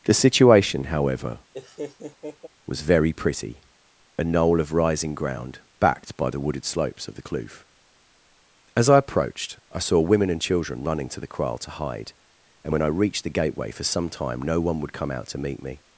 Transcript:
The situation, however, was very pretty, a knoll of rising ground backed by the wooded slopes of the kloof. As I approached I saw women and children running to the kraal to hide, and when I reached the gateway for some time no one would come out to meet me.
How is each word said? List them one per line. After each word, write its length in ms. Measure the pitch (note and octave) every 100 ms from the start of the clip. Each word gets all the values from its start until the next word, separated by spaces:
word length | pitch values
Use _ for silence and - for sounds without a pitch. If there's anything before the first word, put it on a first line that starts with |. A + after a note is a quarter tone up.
The 100 | -
situation, 680 | G#2+ C3+ - B2+ G#2+ - -
however, 540 | C2 D2+ C#2 C2 B1+ A#1 _ - - - D3 _ D3 _ D3+ - - _
was 180 | - C2+
very 280 | D2+ E2+ D#2+
pretty, 480 | - E2 C#2 G#1 A#1+ _ _ _ _ _ -
a 60 |
knoll 380 | E2 E2 E2 E2+
of 100 | D2
rising 420 | D#2+ E2 D#2 D#2+
ground 460 | D2 D2 B1+ B1 - _ _
backed 340 | F#2+ - -
by 140 | - C2+
the 100 | C#2
wooded 240 | C#2+ C#2
slopes 460 | - E2 C#2 - -
of 60 |
the 60 | -
kloof. 440 | - C#2 G#1+ - _ _ _ _ _ _ _ _ _ _ _ -
As 120 | A#2
I 100 | C#3
approached 580 | - - C2 - - - _
I 60 | -
saw 200 | - F2
women 300 | E2 G#2 G2
and 120 | E2
children 440 | - F2+ D#2 B1
running 240 | D2 D#2 C2
to 100 | -
the 80 | -
kraal 300 | - C#2 A#1+
to 120 | -
hide, 420 | - D2 A1 G#1+ _ _ _ _ _
and 100 | D2
when 120 | D2+
I 140 | D2+ E2
reached 260 | G#2 -
the 180 | E2 D2
gateway 300 | D#2 - A1+
for 140 | -
some 260 | - F2+ E2+
time 320 | - C#2 B1
no 180 | C#2+ E2
one 200 | E2+ D#2+
would 120 | D2
come 180 | - C#2+
out 180 | B1+ -
to 100 | C#2
meet 240 | C#2+ C2+
me. 180 | C2+ C#2 _